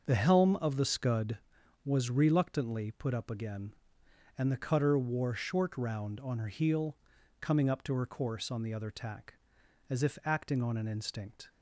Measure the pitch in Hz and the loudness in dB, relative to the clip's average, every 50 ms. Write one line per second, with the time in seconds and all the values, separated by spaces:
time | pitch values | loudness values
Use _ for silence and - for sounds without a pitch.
0 | _ - 131 98 104 160 185 185 185 190 196 - - 156 139 135 139 - - - | _ 2 2 4 6 6 6 8 8 6 4 2 0 -2 0 0 0 0 -2 0
1 | - 127 117 113 110 107 110 - _ _ _ _ _ _ _ _ _ 139 139 135 | 0 0 2 2 0 -4 -6 -8 _ _ _ _ _ _ _ _ _ 0 0 0
2 | 123 120 123 135 151 156 156 175 175 - - 151 127 113 113 113 107 107 - _ | 0 2 2 4 4 6 6 4 2 0 -2 -4 -2 -2 -4 -4 -4 -6 -8 _
3 | - 139 123 117 110 - 113 101 113 107 101 98 101 107 - _ _ _ _ _ | -4 -2 -2 -2 -4 -6 -8 -6 -6 -8 -6 -8 -8 -10 -12 _ _ _ _ _
4 | _ _ _ _ _ - _ - 131 135 135 - - - 160 147 147 147 147 139 | _ _ _ _ _ -16 _ -2 0 0 0 0 0 2 2 4 4 4 4 4
5 | 127 120 123 123 127 123 113 - - - - 185 185 180 - 127 123 113 110 107 | 2 0 -2 0 0 -2 -2 -4 -6 -2 0 0 -2 -2 -2 -4 -4 -4 -4 -4
6 | 104 101 104 117 139 131 123 113 113 104 - - 160 156 156 156 156 156 - _ | -4 -6 -8 -6 -6 -6 -4 -4 -4 -6 -2 0 0 2 2 0 -2 -4 -6 _
7 | _ _ _ - - _ _ _ - - 156 147 139 135 131 - - - 135 127 | _ _ _ -20 -20 _ _ _ -2 2 2 4 4 2 0 -2 -2 -2 -2 -2
8 | 127 - - - 139 117 113 107 - - 123 113 113 110 110 110 110 107 - - | -2 -4 -4 -4 -4 -4 -4 -6 -6 -6 -6 -4 -4 -4 -4 -4 -6 -8 -8 -8
9 | - 110 104 - - - _ _ _ _ _ _ _ _ _ _ _ _ 135 120 | -10 -10 -10 -10 -14 -20 _ _ _ _ _ _ _ _ _ _ _ _ -2 0
10 | 143 139 - - - 156 156 151 - - 147 127 120 117 117 113 110 110 110 107 | 0 0 -2 -4 -2 -2 -2 -2 0 -2 0 0 0 0 -2 -2 -2 -2 -4 -4
11 | - - - 113 98 95 - - - - _ _ | -6 -6 -8 -8 -10 -10 -14 -18 -20 -20 _ _